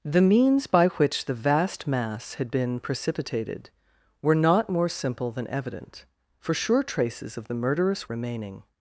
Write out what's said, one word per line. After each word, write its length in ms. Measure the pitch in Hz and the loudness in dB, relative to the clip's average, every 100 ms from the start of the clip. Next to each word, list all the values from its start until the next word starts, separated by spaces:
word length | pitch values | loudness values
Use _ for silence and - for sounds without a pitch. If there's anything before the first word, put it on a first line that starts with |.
The 180 | 151 170 | 2 4
means 440 | 185 220 262 277 | 6 6 6 4
by 220 | - 180 180 | 4 4 4
which 380 | - 143 - | 4 0 0
the 100 | - | -6
vast 500 | 120 127 147 185 - | -2 2 2 0 -4
mass 480 | 147 131 113 107 - | -2 -2 -2 -6 -10
had 140 | - 120 | -8 -4
been 300 | 131 123 123 | -2 -2 -4
precipitated 880 | - 131 - 160 139 117 107 95 - _ _ _ _ _ | -4 -4 -4 -4 -4 -4 -4 -8 -12 _ _ _ _ _
were 140 | 147 | 2
not 340 | 156 160 190 226 | 4 4 4 2
more 220 | 175 170 | -2 -2
simple 420 | - 135 120 123 | -2 -4 -2 -4
than 160 | 117 117 | -4 -6
evident, 580 | 135 127 92 - - _ _ _ _ | -6 -6 -10 -14 -20 _ _ _ _
for 160 | - | -4
sure 260 | 160 - 247 | -4 2 0
traces 560 | - - 120 - 120 - | 0 -2 -2 -2 -10 -10
of 100 | 110 | -6
the 60 | |
murderous 560 | 120 123 147 185 196 - | -2 0 2 0 0 -6
remaining. 560 | 117 120 117 104 98 - _ | -6 -6 -6 -8 -12 -18 _